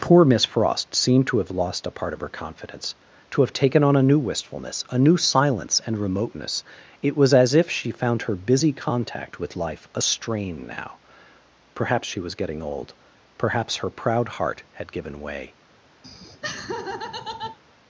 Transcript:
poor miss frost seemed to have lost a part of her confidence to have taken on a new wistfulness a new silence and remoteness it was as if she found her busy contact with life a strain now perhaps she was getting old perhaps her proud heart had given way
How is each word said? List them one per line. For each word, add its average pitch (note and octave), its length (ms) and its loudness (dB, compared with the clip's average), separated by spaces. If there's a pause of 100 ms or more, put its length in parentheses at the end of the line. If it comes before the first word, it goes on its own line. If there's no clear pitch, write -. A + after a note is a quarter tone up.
poor F3 240 8
miss A#2 200 6
frost - 500 0
seemed B2+ 320 4
to B2 100 0
have F#2+ 140 -2
lost F2+ 340 -4
a F2 60 -4
part E2 240 -6
of C2 60 -14
her D2 80 -8
confidence - 680 -12 (340)
to - 120 2
have B2 120 4
taken C#3 300 2
on C#3+ 120 4
a C#3 60 4
new C3+ 160 6
wistfulness D#2 720 -6
a B2 80 -2
new C#3+ 180 6
silence C3+ 680 0
and A2+ 100 -4
remoteness G2 680 -4 (400)
it C#3+ 120 0
was C#3 200 6
as B2+ 180 6
if E3+ 160 4
she - 220 -4
found A#2+ 320 0
her G#2+ 120 -2
busy B2+ 380 2
contact - 680 -6
with - 160 -6
life D#2+ 380 -6
a A#2 80 -4
strain G2 720 -4
now - 300 -12 (760)
perhaps A#2+ 320 -2
she - 140 -6
was F2 160 -8
getting D#2+ 260 -6
old C#2+ 320 -8 (420)
perhaps - 400 0
her G2 120 -4
proud A#2 400 0
heart - 340 -4 (120)
had - 180 -12
given D2 260 -8
way D2 360 -10 (2250)